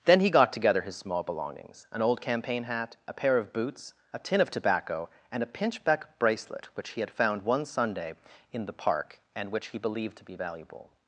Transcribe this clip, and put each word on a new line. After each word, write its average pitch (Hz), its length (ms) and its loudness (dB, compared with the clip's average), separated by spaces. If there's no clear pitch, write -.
Then 180 140 10
he 196 120 4
got 139 200 8
together 104 300 4
his 92 140 -10
small 87 280 -4
belongings 73 680 -8
an 113 100 -4
old 117 200 2
campaign 120 420 -4
hat, 117 340 -6
a - 60 -10
pair 135 240 2
of 107 160 -2
boots, 123 400 -6
a 117 60 -8
tin - 220 0
of - 80 2
tobacco, 85 600 0
and 117 120 -2
a - 20 2
pinchbeck 165 580 -2
bracelet - 560 0
which - 180 -10
he 113 100 -6
had 101 100 -4
found 104 320 -2
one 127 220 0
Sunday 95 480 -4
in 117 140 -4
the 98 80 -8
Park, - 460 -2
and 101 160 -8
which 107 160 -4
he - 100 -10
believed 110 400 -4
to - 60 -20
be 95 120 -16
valuable. 85 560 -10